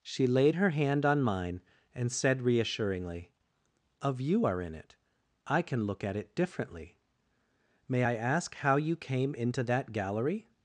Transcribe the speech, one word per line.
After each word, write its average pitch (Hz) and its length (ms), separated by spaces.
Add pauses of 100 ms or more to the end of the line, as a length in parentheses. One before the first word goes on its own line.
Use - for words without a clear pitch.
She - 240
laid 135 280
her 185 160
hand 143 340
on 147 180
mine 90 400 (320)
and 123 180
said 131 300
reassuringly: 98 920 (680)
"Of 131 200
you 180 240
are 92 180
in 82 120
it, - 220 (500)
I 156 160
can 123 220
look 101 200
at 98 120
it - 200
differently. 101 640 (920)
May 123 160
I 120 140
ask 127 400
how 139 200
you 156 220
came 135 380
into 123 280
that 120 300
gallery?" 113 540 (160)